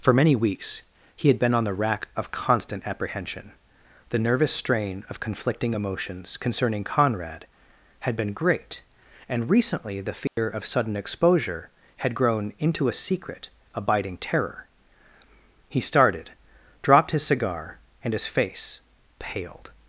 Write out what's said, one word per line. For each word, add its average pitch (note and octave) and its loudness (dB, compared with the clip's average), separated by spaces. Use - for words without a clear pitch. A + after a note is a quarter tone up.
For B2+ 6
many C#3+ 6
weeks G#2 -2
he - 2
had B2+ 6
been A#2+ 2
on A#2+ 4
the G2+ -2
rack G#2 0
of - -6
constant - 0
apprehension, G2 -6
the - 0
nervous B2 2
strain G#2 -2
of - -10
conflicting A2+ -2
emotions F#2+ -6
concerning A2+ -2
Conrad F#2 -2
had A#2 -2
been G#2+ -2
great, D3+ -2
and A#2+ -2
recently D3+ 2
the G2 -6
fear - -2
of G#2+ -6
sudden A2 -2
exposure G#2 0
had B2 -2
grown A2+ 0
into D3+ 2
a A2+ 0
secret, - -4
abiding G2+ 0
terror. - -4
He C3 0
started, G#2 4
dropped D3 6
his D3+ 0
cigar, F#2 -2
and A2+ -2
his - -2
face - -4
paled. - -10